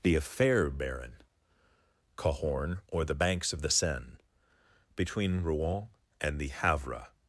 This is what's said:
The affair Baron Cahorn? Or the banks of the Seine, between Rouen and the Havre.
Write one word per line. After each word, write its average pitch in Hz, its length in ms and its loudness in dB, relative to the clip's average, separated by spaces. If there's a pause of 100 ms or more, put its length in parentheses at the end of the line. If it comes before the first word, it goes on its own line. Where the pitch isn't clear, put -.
The 87 120 6
affair 95 560 2
Baron 64 460 -6 (960)
Cahorn? 76 640 0 (120)
Or 82 140 0
the 76 100 -2
banks 87 380 0
of 87 80 -6
the - 80 -4
Seine, 65 480 0 (800)
between 92 460 0
Rouen 82 460 0 (320)
and 73 180 -2
the 71 100 -4
Havre. 67 600 -2 (200)